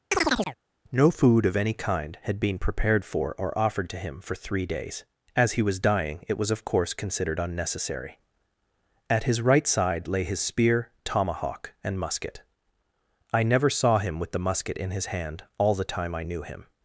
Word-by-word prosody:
No 140 Hz, +6 st, +7 dB
food 115 Hz, -8 st, +6 dB
of 95 Hz, +1 st, +2 dB
any 110 Hz, +2 st, +2 dB
kind 85 Hz, -8 st, -3 dB
had 105 Hz, -1 st, -3 dB
been 100 Hz, -4 st, 0 dB
prepared 110 Hz, +1 st, +1 dB
for -, -, -3 dB
or -, -, -4 dB
offered 105 Hz, -4 st, 0 dB
to -, -, -7 dB
him -, -, -8 dB
for -, -, -6 dB
three 95 Hz, -2 st, -3 dB
days: -, -, -6 dB, 0.3 s
as 120 Hz, -4 st, +5 dB
he 115 Hz, -, +1 dB
was 95 Hz, -2 st, 0 dB
dying 90 Hz, -7 st, +1 dB
it -, -, -1 dB
was 105 Hz, 0 st, 0 dB
of 110 Hz, 0 st, -1 dB
course 85 Hz, -, +1 dB
considered 90 Hz, -5 st, -2 dB
unnecessary. 85 Hz, -1 st, -4 dB, 0.9 s
At 115 Hz, 0 st, +3 dB
his 120 Hz, -2 st, +2 dB
right 135 Hz, +5 st, +5 dB
side 85 Hz, -2 st, +2 dB
lay 95 Hz, 0 st, 0 dB
his 95 Hz, +1 st, -3 dB
spear, 115 Hz, 0 st, +2 dB
tomahawk, -, -, -3 dB
and 95 Hz, 0 st, -3 dB
musket. -, -, -4 dB, 0.9 s
(I 115 Hz, 0 st, +4 dB
never 130 Hz, +5 st, +5 dB
saw 120 Hz, -5 st, +4 dB
him 85 Hz, -5 st, -4 dB
with 85 Hz, -, -5 dB
the 90 Hz, 0 st, -3 dB
musket 95 Hz, 0 st, -1 dB
in 95 Hz, -1 st, -5 dB
his 95 Hz, -2 st, -2 dB
hand 85 Hz, -1 st, -6 dB, 0.2 s
all 105 Hz, +1 st, +4 dB
the 95 Hz, 0 st, -2 dB
time 85 Hz, -2 st, -4 dB
I 80 Hz, -, -5 dB
knew 85 Hz, -1 st, -6 dB
him.) -, -, -13 dB
100 Hz, 185 wpm, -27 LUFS, 90-115 Hz, 0.9 s, No